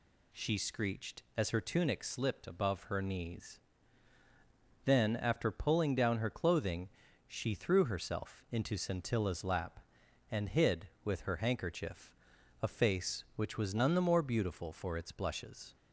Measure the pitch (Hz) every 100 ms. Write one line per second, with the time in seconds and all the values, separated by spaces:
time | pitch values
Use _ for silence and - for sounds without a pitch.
0 | _ _ _ - - 104 - - 101 98
1 | - - _ - 110 113 - 170 165 101
2 | - - 135 - - 90 98 95 - 98
3 | 98 92 85 - - - _ _ _ _
4 | _ _ _ _ _ _ _ _ - 135
5 | 107 117 - - 110 - - 165 156 127
6 | 117 117 110 - 165 170 98 85 92 -
7 | - _ _ - 117 101 - 190 143 90
8 | - 85 - - - 120 - 101 - 92
9 | - 117 104 87 95 90 82 - - _
10 | _ _ _ 107 101 110 147 82 - _
11 | 104 92 - 85 113 123 87 - 85 -
12 | - _ - - - - 110 - 113 92
13 | - - - - 107 - 101 104 135 180
14 | 175 170 139 117 92 - 85 - 92 82
15 | - - 92 - - - - _ _